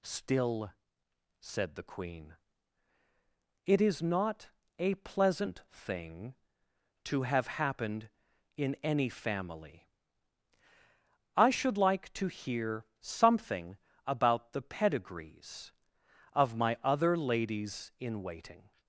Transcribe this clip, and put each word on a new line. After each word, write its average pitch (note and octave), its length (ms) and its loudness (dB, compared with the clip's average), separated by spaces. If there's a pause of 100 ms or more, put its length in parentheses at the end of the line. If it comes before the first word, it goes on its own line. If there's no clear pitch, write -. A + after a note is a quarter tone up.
"Still," A#2 680 -2 (640)
said F2+ 360 -4
the - 80 -10
Queen, E2 520 -10 (1300)
"it G3 160 4
is G#3 200 2
not F#3 480 -2 (300)
a F#3+ 160 -2
pleasant D#3+ 760 0
thing F2 640 -8 (680)
to C3+ 200 -2
have B2+ 240 2
happened A2 600 -4 (460)
in C#3 280 -2
any D3 260 2
family. F2 800 -8 (1500)
I A#3 140 8
should B3 280 0
like F#3+ 360 2
to F#3+ 140 -2
hear A2+ 580 -4 (140)
something G2+ 760 2 (280)
about A#2+ 460 2
the C#3 100 -4
pedigrees F#2 1080 -4 (600)
of B2+ 220 2
my A2+ 280 2
other D3 320 4
ladies A2+ 840 -2
in A2+ 220 -6
waiting." F2 480 -12 (180)